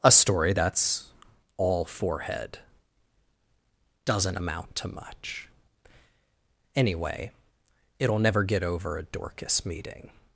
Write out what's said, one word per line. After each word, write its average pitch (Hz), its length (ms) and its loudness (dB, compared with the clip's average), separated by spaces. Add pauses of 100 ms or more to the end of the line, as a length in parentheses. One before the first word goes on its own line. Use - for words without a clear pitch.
A 131 80 10
story 90 420 6
that's - 560 0 (480)
all 90 280 2
forehead - 720 -6 (1500)
doesn't 95 320 0
amount 85 420 -6
to - 100 -6
much. - 600 -12 (1300)
Anyway, 82 560 0 (680)
it'll 113 180 0
never 107 260 4
get 98 200 0
over 87 340 -4
a 80 60 -8
Dorcas - 600 -6
meeting. - 460 -10 (260)